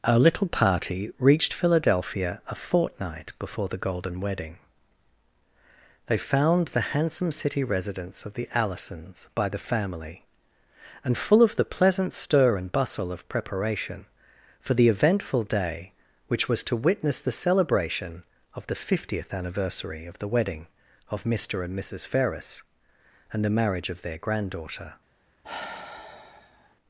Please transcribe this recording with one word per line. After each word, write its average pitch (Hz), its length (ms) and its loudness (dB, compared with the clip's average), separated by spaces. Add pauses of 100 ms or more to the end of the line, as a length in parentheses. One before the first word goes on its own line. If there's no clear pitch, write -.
Our 120 140 6
little 160 300 6
party 95 720 0
reached 143 340 6
Philadelphia 101 920 2
a - 80 -8
fortnight - 840 -2
before 98 300 -6
the 95 100 -4
golden 90 420 -4
wedding. 92 380 -6 (1500)
They 113 100 2
found 156 520 2
the - 180 -2
handsome 160 440 0
city 143 320 -2
residence 95 640 -4
of 101 80 -8
the 120 220 -6
Allisons 92 800 -4
by 107 120 2
the 98 120 -4
family, 90 640 -4 (800)
and 120 120 0
full 220 280 6
of 220 120 4
the - 100 2
pleasant 185 480 0
stir 127 440 4
and 90 140 -6
bustle 104 400 -2
of - 180 -10
preparation 101 800 -4 (520)
for - 140 -2
the 117 160 8
eventful 135 540 2
day 90 480 -4 (380)
which - 200 0
was 120 140 2
to - 120 0
witness 147 440 0
the - 120 -2
celebration 101 920 0 (320)
of 107 100 -10
the 110 100 -4
fiftieth - 560 -4
anniversary 90 760 -4
of 87 100 -14
the 104 100 -6
wedding 92 380 0 (460)
of 107 160 -4
Mister 107 340 0
and 90 140 -6
Missus 95 300 -6
Ferris, 110 580 -4 (680)
and 107 140 0
the 107 100 2
marriage 98 360 0
of 85 100 -10
their 82 160 -8
granddaughter. 92 760 -6 (1900)